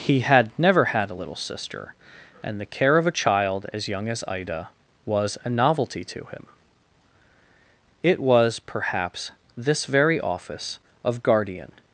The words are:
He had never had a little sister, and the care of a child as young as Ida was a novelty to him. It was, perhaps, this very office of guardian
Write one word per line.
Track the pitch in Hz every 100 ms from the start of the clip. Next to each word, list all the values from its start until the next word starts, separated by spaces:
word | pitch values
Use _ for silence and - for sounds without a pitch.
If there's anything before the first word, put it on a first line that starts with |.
He | - 139
had | 117 135 110 -
never | 170 180
had | 123 113 101
a | 90
little | 78
sister, | - - - - 52 - - - - - -
and | - 104
the |
care | 104 - 135 160
of |
a | 165 -
child | - 101 98 98 98
as | 107 104
young | 98 110
as | 113 -
Ida | 95 92 82 - _ _ _
was | - 104 104 -
a | 123
novelty | 120 131 156 117 92
to | 90 -
him. | - - - _ _ _ _ _ _ _ _ _ _ _ _ _ _ _
It | 165 -
was, | 131 120 117 -
perhaps, | - 110 - 98 90 - - - _ -
this | 123 151
very | - 139 156 160
office | - 90 - 87 - - _ _
of | - 120
guardian | 131 110 98 90 71 - _